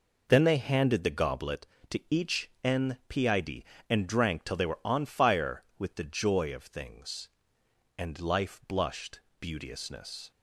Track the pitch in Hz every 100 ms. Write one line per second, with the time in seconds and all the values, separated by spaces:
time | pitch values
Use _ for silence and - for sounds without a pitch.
0 | _ _ - 127 160 147 - 135 135 110
1 | 87 73 78 65 71 71 - _ - -
2 | _ 160 175 - - _ 127 131 131 127
3 | _ 139 123 101 76 62 - - _ 110
4 | 90 110 113 80 - 87 87 80 - 131
5 | 147 - 127 92 69 62 _ _ 95 -
6 | 76 - 107 95 76 64 - - 65 57
7 | - - - _ _ _ _ _ _ -
8 | 87 76 85 92 98 - - 95 76 -
9 | - - _ _ 87 76 67 - - 55
10 | - - - _